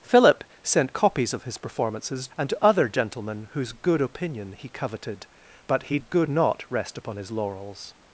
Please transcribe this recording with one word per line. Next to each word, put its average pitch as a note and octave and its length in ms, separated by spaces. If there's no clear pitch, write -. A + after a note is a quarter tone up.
Philip A#3+ 420
sent C#3 300
copies C#3+ 400
of A2+ 100
his B2 140
performances A#2+ 800
and C#3 140
to - 100
other F#3 280
gentlemen G#2+ 640
whose C3+ 200
good E3 300
opinion A#2+ 560
he C3+ 100
coveted, G#2+ 580
but C3 160
he C#3 160
good D#3+ 300
not D3 420
rest A#2 280
upon A2+ 180
his G2+ 160
laurels. G2+ 640